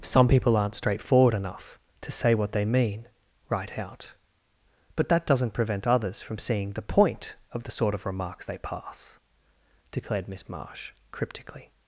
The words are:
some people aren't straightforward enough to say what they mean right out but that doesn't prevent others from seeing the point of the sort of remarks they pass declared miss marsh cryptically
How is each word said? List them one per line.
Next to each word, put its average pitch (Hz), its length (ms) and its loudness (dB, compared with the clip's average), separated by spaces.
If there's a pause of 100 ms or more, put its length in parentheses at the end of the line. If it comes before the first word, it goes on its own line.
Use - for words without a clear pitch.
some 127 260 6
people 123 280 6
aren't 104 220 0
straightforward 123 580 4
enough - 420 -8 (260)
to 139 100 -4
say 120 200 2
what 107 200 0
they 104 120 2
mean 113 440 0 (400)
right 98 280 -4
out - 360 -10 (800)
but 151 140 0
that 170 180 2
doesn't 123 260 2
prevent 107 360 -2
others 113 320 0
from 107 180 -8
seeing 101 320 -2
the - 180 -8
point - 460 2 (160)
of 117 140 -8
the - 80 -6
sort 104 240 0
of 98 100 -10
remarks 95 420 -6
they 92 140 -8
pass - 600 -10 (720)
declared 98 340 -4
miss 95 240 -8
marsh - 440 -12 (180)
cryptically - 580 -10 (180)